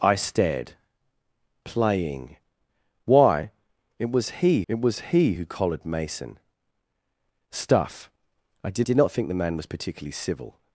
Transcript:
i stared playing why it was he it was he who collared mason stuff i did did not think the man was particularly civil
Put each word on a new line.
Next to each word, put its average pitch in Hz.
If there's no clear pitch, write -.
i 101
stared 80
playing 82
why 107
it 117
was 123
he 170
it 113
was 117
he 160
who 87
collared 82
mason 80
stuff -
i 95
did 113
did 120
not 143
think 110
the 90
man 85
was 78
particularly 76
civil 64